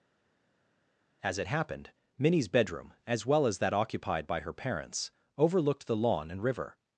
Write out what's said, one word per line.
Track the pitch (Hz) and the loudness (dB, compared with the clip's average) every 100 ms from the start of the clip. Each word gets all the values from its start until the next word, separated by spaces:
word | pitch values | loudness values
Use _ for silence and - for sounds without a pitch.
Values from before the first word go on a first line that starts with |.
| _ _ _ _ _ _ _ _ _ _ _ _ | _ _ _ _ _ _ _ _ _ _ _ _
As | 101 95 | -4 -2
it | 90 | -2
happened, | 147 - 69 71 _ _ - | -2 -2 -8 -12 _ _ 0
Minnie's | 143 175 110 | 4 4 4
bedroom, | 123 101 73 67 _ | 4 2 -2 -12 _
as | - 117 110 | -4 -4 2
well | 151 | 2
as | 131 95 | 2 2
that | 98 | 2
occupied | 98 110 98 - 82 | 2 0 -2 -2 -2
by | 78 82 | -2 -4
her | 80 | -4
parents, | - 131 90 64 - - _ _ - | -8 -6 -6 -6 -8 -10 _ _ 0
overlooked | 165 185 143 139 - | 2 4 2 -2 -2
the | 110 | 0
lawn | 117 85 78 | 2 2 -2
and | 92 | -2
river. | 117 107 67 - _ | -2 -2 -6 -10 _